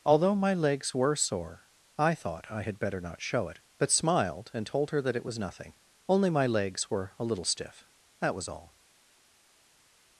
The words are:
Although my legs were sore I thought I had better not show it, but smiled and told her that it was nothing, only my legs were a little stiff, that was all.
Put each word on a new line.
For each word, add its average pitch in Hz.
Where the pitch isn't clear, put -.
Although 156
my 196
legs 143
were 139
sore 85
I 156
thought -
I 107
had 98
better 98
not 85
show 113
it, 80
but 147
smiled 113
and 110
told 143
her 147
that 123
it -
was 117
nothing, -
only 190
my 147
legs 101
were 95
a 120
little 98
stiff, -
that 143
was 90
all. 80